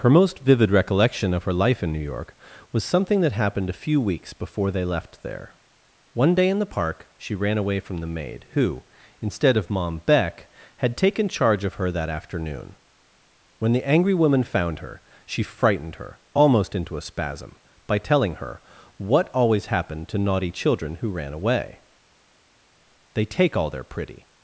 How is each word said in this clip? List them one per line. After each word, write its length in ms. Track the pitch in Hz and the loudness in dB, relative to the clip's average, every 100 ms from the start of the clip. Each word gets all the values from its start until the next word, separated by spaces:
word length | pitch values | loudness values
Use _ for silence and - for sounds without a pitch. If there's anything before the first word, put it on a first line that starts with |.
Her 80 | 123 | 8
most 300 | 156 190 - | 6 6 2
vivid 320 | 131 127 104 | 4 6 6
recollection 600 | 98 90 98 113 - 95 | 4 4 2 2 2 -2
of 120 | 90 | 0
her 100 | 95 | 0
life 300 | 90 107 123 | 0 2 0
in 100 | 87 | -2
New 80 | 78 | -4
York 340 | 73 60 - _ - - - | -6 -8 -10 _ -20 -20 -6
was 120 | 117 | -6
something 380 | - 185 190 202 | 0 -2 2 2
that 120 | 165 | 0
happened 360 | 104 101 104 92 | 0 -2 -2 -4
a 140 | - | -6
few 180 | - 147 | -2 0
weeks 320 | 107 85 - | 0 -2 -8
before 380 | - 90 - 98 | -12 -10 -2 -2
they 120 | 92 | 0
left 380 | 90 85 - - | -2 -4 -6 -12
there. 380 | - 50 50 _ _ _ _ _ _ | -12 -10 -14 _ _ _ _ _ _
One 200 | 117 147 | 0 2
day 160 | 180 185 | 4 2
in 80 | 196 | 0
the 140 | 208 | -4
park 400 | - 82 - - _ | -2 -4 -6 -16 _
she 240 | - 98 | -10 -4
ran 160 | 101 107 | 0 0
away 200 | 101 98 | 0 -2
from 180 | - 87 | -4 -8
the 100 | 82 | -6
maid, 400 | 82 67 60 - | -6 -8 -12 -6
who, 280 | 147 110 65 - _ - _ | 0 0 -2 -14 _ -20 _
instead 380 | 107 - 139 113 | -8 0 2 2
of 120 | 87 | 0
Mom 300 | 101 87 82 | -4 -2 -4
Beck, 480 | - 147 87 - - - - _ | 2 2 2 -6 -20 -20 -20 _
had 200 | 123 123 | -4 0
taken 320 | 190 202 208 | 0 0 -4
charge 340 | - 123 101 | 2 2 2
of 120 | 98 | -2
her 160 | - 92 | -2 -2
that 180 | 85 80 | -2 -4
afternoon. 640 | 78 - 85 80 67 50 - _ _ _ _ _ _ _ _ | -6 -6 -6 -6 -8 -12 -20 _ _ _ _ _ _ _ _
When 140 | 113 | 0
the 140 | 120 135 | 2 2
angry 280 | 156 185 | 2 4
woman 260 | 185 156 135 | 2 4 2
found 380 | 120 101 85 80 | 0 -2 -2 -4
her, 240 | 65 55 _ - | -12 -16 _ -20
she 200 | - - | -10 -6
frightened 520 | 110 - 113 92 80 - | -6 0 0 0 -6 -12
her 180 | 50 - _ | -16 -18 _
almost 400 | 143 147 117 92 | 4 6 4 2
into 220 | 95 80 78 | -4 -6 -8
a 60 | |
spasm 560 | - - 76 71 55 - _ _ - | -8 -8 -8 -8 -14 -20 _ _ -4
by 120 | 104 | -4
telling 380 | - 147 101 78 | 2 0 2 -4
her 260 | 64 - _ - - _ | -12 -14 _ -20 -20 _
what 320 | 98 143 185 | 0 0 2
always 320 | 127 120 107 - | 0 2 2 0
happened 420 | 95 - 78 82 | -4 -4 -10 -6
to 100 | 101 | -2
naughty 340 | 101 95 92 | 0 0 -2
children 440 | - 156 117 76 82 | -2 -2 -2 -4 -6
who 100 | 117 | -6
ran 220 | 90 71 | -6 -8
away. 460 | 76 104 123 - - _ _ _ _ _ _ _ _ _ _ _ _ _ | -4 -2 -2 -4 -14 _ _ _ _ _ _ _ _ _ _ _ _ _
"They 140 | - 104 | -4 -4
take 280 | - 180 | 0 0
all 140 | 98 78 | 2 -2
their 160 | 69 | -6
pretty 440 | - - 78 - _ _ | -10 -10 -10 -14 _ _